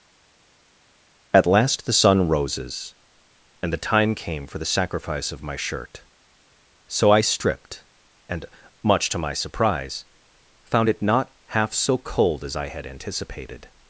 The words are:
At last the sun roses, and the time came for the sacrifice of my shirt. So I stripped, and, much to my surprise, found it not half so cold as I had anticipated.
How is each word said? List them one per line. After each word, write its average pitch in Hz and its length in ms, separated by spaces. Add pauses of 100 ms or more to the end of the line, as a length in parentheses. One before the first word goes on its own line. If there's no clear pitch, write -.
(1300)
At 95 120
last 104 400
the 117 80
sun 95 340
roses, 73 680 (680)
and 87 100
the 80 60
time 107 360
came 78 320
for 80 120
the 80 80
sacrifice 82 680
of 71 100
my 73 140
shirt. - 460 (840)
So - 220
I 107 120
stripped, - 600 (440)
and, 85 160 (400)
much 98 260
to - 80
my 78 140
surprise, 76 760 (560)
found 113 280
it - 120
not 113 300 (160)
half 107 260
so - 260
cold 82 440
as 71 140
I 73 120
had 73 180
anticipated. - 800 (220)